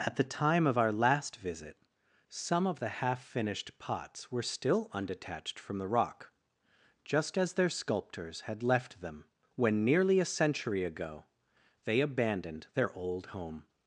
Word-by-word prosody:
At 115 - -2
the 135 - +4
time 150 +5 +3
of 130 -4 +4
our 110 -2 +5
last 130 +7 +3
visit, 80 -5 -9 0.5
some 170 +2 0
of 185 -2 -1
the - - -3
half 125 -1 -1
finished 110 -7 -4
pots - - -7
were 120 -1 -1
still 210 - +1
undetached 95 -1 -6
from 100 - -7
the 95 -1 -4
rock, - - 0 0.7
just 155 +5 0
as 185 -2 +2
their 185 -1 +4
sculptors 85 - -4
had 110 +1 -8
left 125 -6 +1
them 80 -4 -11 0.3
when, 110 -3 +3
nearly 185 +9 +6
a - - +4
century 125 - +1
ago, 80 -2 -7 0.6
they 110 +3 +3
abandoned 105 - -1
their - - +2
old 90 0 -5
home. 80 -6 -10
115 Hz, 155 wpm, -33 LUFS, 95-145 Hz, 0.7 s, nearly